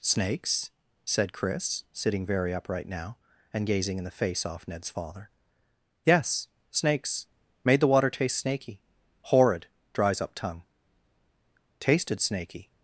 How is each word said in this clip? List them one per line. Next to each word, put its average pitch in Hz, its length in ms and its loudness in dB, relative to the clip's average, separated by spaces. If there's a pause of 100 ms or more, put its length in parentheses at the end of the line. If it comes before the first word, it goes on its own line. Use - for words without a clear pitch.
Snakes?" - 680 -2 (340)
said 101 260 0
Chris, - 600 -4
sitting 101 340 -2
very 92 280 -2
upright 90 340 -6
now, 90 300 -8 (360)
and 107 140 -2
gazing 98 300 0
in 92 60 -6
the 90 80 -8
face 95 340 -4
off 82 220 -8
Ned's 85 220 -10
father. 87 400 -10 (760)
"Yes, - 440 2 (240)
snakes. - 560 -2 (360)
Made 131 160 6
the 147 80 6
water 135 220 6
taste - 280 -2
snaky. 135 440 -6 (420)
Horrid! 120 440 6 (260)
Dries 101 260 2
up - 160 -6
tongue. 85 300 -8 (1120)
Tasted 139 420 0
snaky." 92 500 -6 (140)